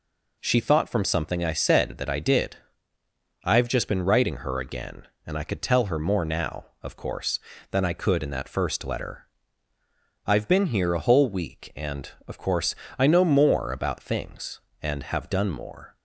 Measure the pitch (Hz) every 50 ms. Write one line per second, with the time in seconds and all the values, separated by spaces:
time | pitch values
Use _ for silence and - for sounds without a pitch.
0 | _ _ _ _ _ _ _ _ - - - 120 - - 151 156 - - - 113
1 | 95 - - 85 76 - 90 87 87 82 82 - - - 165 123 67 - - -
2 | 69 71 69 71 82 131 139 117 113 - - - _ _ _ _ _ _ _ _
3 | _ _ _ _ _ _ _ _ _ 90 101 120 123 117 - 123 - - 104 92
4 | 90 92 104 123 123 90 71 62 - 67 65 65 65 65 64 62 55 50 - -
5 | - - _ _ _ - 76 78 76 - 92 76 - - 127 127 113 95 87 76
6 | 78 87 104 98 82 78 78 85 80 60 - - - _ _ _ - - - -
7 | - 65 55 50 - - - - - - - - - _ - 98 95 87 85 -
8 | - 107 92 82 76 71 71 65 64 - - 98 92 78 - - - 65 62 -
9 | 50 50 50 - _ _ _ _ _ _ _ _ _ _ _ _ _ _ _ _
10 | _ _ _ _ _ - 104 107 107 - 180 196 202 160 117 98 90 87 87 82
11 | - 117 123 143 143 113 98 92 82 64 - _ - - - - 76 73 71 71
12 | 69 - - - _ - - - - 95 90 85 82 - - - - - - -
13 | 131 143 165 180 190 175 143 139 147 147 101 64 55 58 65 65 - 71 65 -
14 | - - 117 101 - 50 - - - - - - _ _ _ _ - 76 73 71
15 | 67 - - 76 71 - - 92 104 98 80 60 55 50 50 - - - _ _